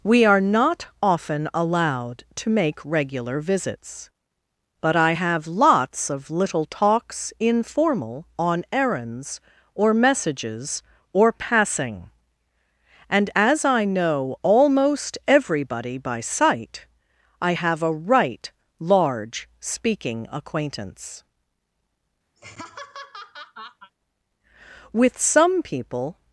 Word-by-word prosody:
We 230 Hz, +3 st, +6 dB
are 200 Hz, -2 st, +6 dB
not 225 Hz, -, +1 dB, 0.2 s
often 155 Hz, -5 st, 0 dB
allowed 160 Hz, -8 st, -2 dB
to -, -, -5 dB
make 200 Hz, -9 st, 0 dB
regular 140 Hz, -4 st, -3 dB
visits, 190 Hz, +4 st, -5 dB, 0.7 s
but 160 Hz, 0 st, +1 dB
I 165 Hz, 0 st, +4 dB
have 165 Hz, -1 st, -1 dB
lots 200 Hz, -, +3 dB
of 140 Hz, 0 st, -8 dB
little 170 Hz, -1 st, -1 dB
talks 210 Hz, +8 st, -1 dB
informal 230 Hz, -, -1 dB
on 170 Hz, +1 st, -1 dB
errands, 145 Hz, -, -3 dB, 0.3 s
or 215 Hz, +2 st, +3 dB
messages, 150 Hz, -, 0 dB, 0.3 s
or 220 Hz, +5 st, +5 dB
passing; 150 Hz, -, -1 dB, 1.0 s
and 200 Hz, +2 st, +3 dB
as 265 Hz, +11 st, +3 dB
I 245 Hz, -6 st, +3 dB
know 160 Hz, -9 st, -1 dB
almost 275 Hz, +5 st, +3 dB
everybody 140 Hz, -, +1 dB
by 125 Hz, -3 st, -6 dB
sight, 305 Hz, -, -1 dB, 0.5 s
I 175 Hz, 0 st, 0 dB
have 165 Hz, -1 st, -1 dB
a 160 Hz, 0 st, +1 dB
right 215 Hz, +10 st, 0 dB, 0.3 s
large 160 Hz, -, 0 dB
speaking 125 Hz, -, -4 dB
acquaintance. 145 Hz, -, -9 dB, 3.7 s
With 245 Hz, +2 st, +2 dB
some 340 Hz, +3 st, +5 dB
people 135 Hz, -, -8 dB
170 Hz, 95 wpm, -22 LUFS, 140-225 Hz, 3.7 s, We